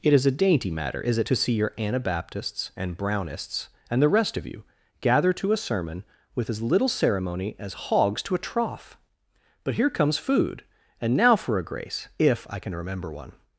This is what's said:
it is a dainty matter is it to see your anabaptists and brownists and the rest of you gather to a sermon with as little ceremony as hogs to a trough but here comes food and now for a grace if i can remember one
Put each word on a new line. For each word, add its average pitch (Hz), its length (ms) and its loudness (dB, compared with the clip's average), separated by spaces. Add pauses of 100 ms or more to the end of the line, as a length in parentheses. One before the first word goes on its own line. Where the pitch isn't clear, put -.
it 147 100 6
is 135 120 6
a 139 60 6
dainty 151 400 2
matter 76 300 -4
is 117 160 0
it 110 120 0
to 131 100 2
see - 160 0
your 107 260 0
anabaptists 104 960 -4
and 92 200 -4
brownists 98 720 -4 (220)
and 123 120 2
the 151 60 6
rest 208 300 2
of 73 80 -6
you 104 180 -10 (380)
gather 151 320 4
to 196 180 -2
a 214 60 2
sermon 90 460 -4 (300)
with 120 160 -2
as 107 120 -4
little 185 260 2
ceremony 92 720 0
as 98 140 -8
hogs 107 500 0
to 185 120 -2
a - 20 -2
trough - 580 -6 (680)
but 131 100 -2
here 262 160 2
comes 151 280 2
food 196 460 0 (380)
and 120 140 2
now 233 200 6
for 107 220 -2
a 87 60 -2
grace - 440 -10 (100)
if 143 320 4
i 101 100 -6
can 92 140 -6
remember 87 380 -6
one 73 220 -12 (240)